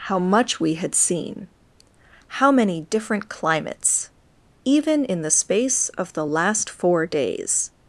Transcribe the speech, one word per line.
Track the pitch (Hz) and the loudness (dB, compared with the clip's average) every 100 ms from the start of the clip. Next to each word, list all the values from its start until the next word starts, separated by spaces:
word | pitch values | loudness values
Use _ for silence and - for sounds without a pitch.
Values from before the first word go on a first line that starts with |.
How | - 190 | -2 -2
much | 180 208 233 - | 2 2 2 -2
we | 160 | -2
had | 160 190 | -2 -2
seen! | - - 175 - - - _ _ _ _ _ _ - _ - | 0 0 -2 -4 -12 -16 _ _ _ _ _ _ -20 _ 2
How | 269 | 4
many | 269 208 165 | 4 2 -2
different | 156 220 220 208 - | -2 -4 -2 -6 -6
climates, | - 156 160 - - - - - _ _ _ _ _ | -4 0 0 -2 -2 0 0 -4 _ _ _ _ _
even | 254 294 302 302 | 2 2 4 0
in | 277 180 | 0 -2
the | 156 | 0
space | - - 196 254 - - - | 0 2 0 2 0 -4 -4
of | 180 | -6
the | - | -4
last | 151 156 180 214 - | 0 2 2 0 -4
four | - 180 175 165 | 0 2 2 0
days! | 151 113 - - - - _ | 0 -2 -4 -4 -4 -4 _